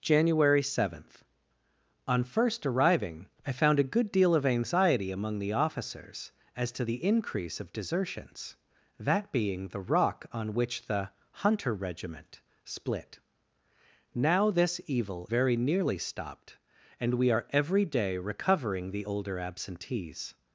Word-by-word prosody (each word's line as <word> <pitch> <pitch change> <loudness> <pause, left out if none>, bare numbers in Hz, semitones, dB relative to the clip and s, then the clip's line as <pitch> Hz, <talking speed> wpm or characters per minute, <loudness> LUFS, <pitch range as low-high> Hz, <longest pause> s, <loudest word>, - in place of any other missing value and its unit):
January 150 -2 +5
seventh. 95 - -3 0.9
On 125 0 +3
first 225 - 0
arriving, 125 - +2 0.2
I 135 - -2
found 150 +3 +4
a 135 -2 +2
good 230 -3 +1
deal 185 -2 +5
of 145 -4 +3
anxiety 125 - +3
among 105 +3 -4
the 100 +1 -3
officers 155 +6 -3 0.2
as 120 0 -2
to 125 +1 -3
the 120 +7 -3
increase 190 - 0
of - - -10
desertions, 180 +2 -5 0.4
that 205 0 0
being 100 -6 -1
the 95 - -7
rock 95 - +1
on 110 -2 -4
which 120 0 -1
the 100 -2 -2 0.4
"Hunter 205 - +2
Regiment" 90 -4 -9 0.2
split. - - -6 1.0
Now 175 +11 +4
this 175 -2 +2
evil 100 - -3
very 120 +4 +2
nearly 130 - +1
stopped, - - -8 0.4
and 120 0 0
we 125 0 +3
are 120 0 +2
every 170 +8 +3
day 110 - -1
recovering 105 - 0
the 100 +1 -5
older 100 -2 -4
absentees. 90 - -7
120 Hz, 135 wpm, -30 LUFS, 100-160 Hz, 1.0 s, January